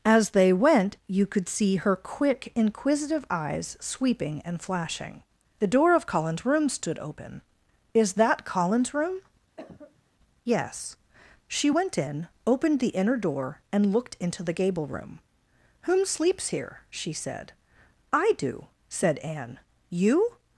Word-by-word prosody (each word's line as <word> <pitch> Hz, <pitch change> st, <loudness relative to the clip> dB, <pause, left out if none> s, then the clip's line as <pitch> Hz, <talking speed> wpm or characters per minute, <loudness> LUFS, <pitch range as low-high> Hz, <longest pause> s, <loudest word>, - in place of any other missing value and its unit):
As 220 Hz, -2 st, +7 dB
they 190 Hz, -3 st, +6 dB
went 205 Hz, -, +5 dB
you 195 Hz, +1 st, +2 dB
could 195 Hz, -2 st, -2 dB
see 200 Hz, -3 st, +1 dB
her 190 Hz, +1 st, +2 dB
quick, 260 Hz, +4 st, -2 dB
inquisitive 285 Hz, +7 st, 0 dB
eyes -, -, -4 dB
sweeping 230 Hz, -, -2 dB
and 175 Hz, -1 st, -7 dB
flashing. 180 Hz, -4 st, -6 dB, 0.4 s
The 210 Hz, -, +2 dB
door 295 Hz, -, +6 dB
of 330 Hz, -, +3 dB
Colin's 165 Hz, -1 st, -2 dB
room 290 Hz, +3 st, +3 dB
stood 280 Hz, -, -4 dB
open. -, -, -13 dB, 0.5 s
"Is 220 Hz, -4 st, +4 dB
that 225 Hz, +3 st, +3 dB
Colin's 225 Hz, +10 st, 0 dB
room?" 350 Hz, +6 st, -2 dB, 1.2 s
"Yes." -, -, -2 dB, 0.5 s
She 290 Hz, -, +1 dB
went 350 Hz, +5 st, +1 dB
in, 150 Hz, +3 st, -4 dB, 0.2 s
opened 275 Hz, +4 st, +3 dB
the 230 Hz, -7 st, -1 dB
inner 220 Hz, +9 st, +2 dB
door 145 Hz, -, -4 dB
and 205 Hz, -1 st, +4 dB
looked 235 Hz, +3 st, -1 dB
into 175 Hz, +1 st, -4 dB
the 175 Hz, -1 st, -3 dB
gable 185 Hz, -3 st, -1 dB
room. -, -, -11 dB, 0.6 s
"Whom 375 Hz, +3 st, +2 dB
sleeps 365 Hz, +1 st, +1 dB
here?" -, -, -7 dB
she -, -, -6 dB
said. -, -, -8 dB, 0.6 s
"I 435 Hz, +1 st, +5 dB
do," -, -, -6 dB, 0.2 s
said -, -, 0 dB
Anne. 140 Hz, -5 st, -10 dB, 0.3 s
"You?" 245 Hz, -, +2 dB
215 Hz, 140 wpm, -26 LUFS, 180-290 Hz, 1.2 s, As